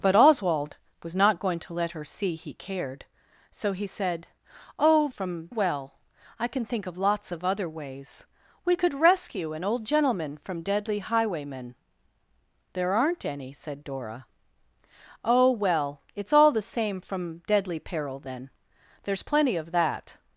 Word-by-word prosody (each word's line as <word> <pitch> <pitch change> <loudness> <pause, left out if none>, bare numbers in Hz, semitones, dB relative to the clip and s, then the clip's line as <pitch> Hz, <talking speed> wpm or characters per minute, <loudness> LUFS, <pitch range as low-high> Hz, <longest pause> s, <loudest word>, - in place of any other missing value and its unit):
But 195 0 +4
Oswald 185 - +6 0.3
was 165 +1 -8
not 200 -1 +5
going 180 -4 -1
to 170 - -11
let 170 0 -1
her 160 -3 -8
see 180 +3 -3
he 160 - -11
cared, 160 -9 -6 0.5
so 205 - -2
he 195 +2 -4
said 180 -4 -3 0.5
'Oh, 310 0 +6
from 180 -8 -6
well. 175 - -2 0.4
I 240 +2 -1
can 245 -2 -3
think 225 -4 -3
of 180 -1 -8
lots 205 -1 +1
of 170 0 -6
other 190 0 0
ways. 140 -4 -10 0.4
We 355 0 +3
could 350 -4 +2
rescue 280 - +3
an 160 +4 -6
old 220 +2 -1
gentleman 230 - +1
from 170 +3 -7
deadly 205 +3 -1
Highwaymen.' 150 - -2 1.0
'There 180 +1 0
aren't 295 - +2
any,' 140 -1 -6
said 145 0 -10
Dora. 130 -3 -8 1.0
'Oh, 250 +3 +6
well, 160 - 0
it's 205 +5 -7
all 300 0 +9
the 220 -2 0
same 205 -3 -2
from 175 -3 -6
deadly 195 -6 +1
peril, 145 -5 -5
then. 130 -1 -10 0.5
There's 195 -1 -1
plenty 295 - +2
of 165 +1 -6
that. 170 -2 0
185 Hz, 155 wpm, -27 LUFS, 155-220 Hz, 1.0 s, all